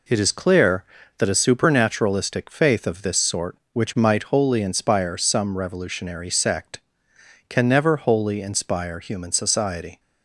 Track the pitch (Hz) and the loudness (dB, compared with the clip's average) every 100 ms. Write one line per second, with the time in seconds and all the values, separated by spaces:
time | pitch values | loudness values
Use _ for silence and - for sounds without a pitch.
0 | _ 117 101 - 180 185 104 92 _ - | _ 0 0 0 4 6 4 2 _ -20
1 | - _ 101 98 - 123 170 139 113 - | -20 _ 0 2 2 2 4 4 2 0
2 | 107 98 - 95 - - 156 110 - 87 | 0 0 -4 -8 -10 0 2 2 -2 -4
3 | 95 - - 90 87 - _ 120 110 - | -2 -2 -2 -4 -6 -10 _ -4 -2 2
4 | 113 107 - 139 139 120 98 - - 101 | 2 2 2 0 2 0 -2 -2 0 0
5 | 90 90 - 117 101 95 92 90 90 - | 0 -4 -2 0 -2 -4 -6 -8 -10 -8
6 | 92 85 90 - 117 82 - - _ _ | -10 -10 -6 -2 -2 -2 -8 -20 _ _
7 | _ _ - - _ - 123 135 160 151 | _ _ -20 -20 _ 0 4 4 2 0
8 | - 110 104 104 98 101 - 90 87 85 | 2 2 0 -4 -4 -6 -4 -4 -4 -10
9 | - 95 87 - 107 120 101 87 87 85 | -10 -10 -4 -4 -2 -2 -2 -6 -12 -18
10 | _ _ | _ _